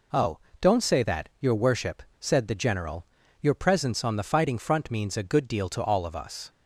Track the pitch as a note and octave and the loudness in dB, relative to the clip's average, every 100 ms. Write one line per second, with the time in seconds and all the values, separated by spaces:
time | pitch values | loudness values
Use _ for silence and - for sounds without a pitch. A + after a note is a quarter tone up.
0 | _ C#3+ G#2 D#2 _ - F3+ A#3 - D3+ | _ -2 0 -4 _ 2 4 4 4 2
1 | A2+ D#2+ - _ C3+ A2 B2+ B2 F#2 - | 2 -2 -6 _ 0 2 2 2 -4 -8
2 | - _ - D3 A2 G2 B2+ F#2+ E2 E2 | -18 _ 0 0 0 -2 0 -2 -4 -8
3 | - _ _ _ D3 C3+ F3+ F#3+ C#3+ G#2+ | -12 _ _ _ -2 2 2 2 0 -2
4 | A#2+ G#2 - D#3 D#3+ A#2 - D#3 - A2+ | -2 -2 0 0 2 -2 -2 -2 -2 -4
5 | G#2 - F2+ D3+ B2+ G#2+ F#2 - G#2+ G2+ | -4 -6 2 0 2 -4 -2 -2 0 0
6 | E2+ D#2+ - - - _ | 0 -8 -12 -14 -16 _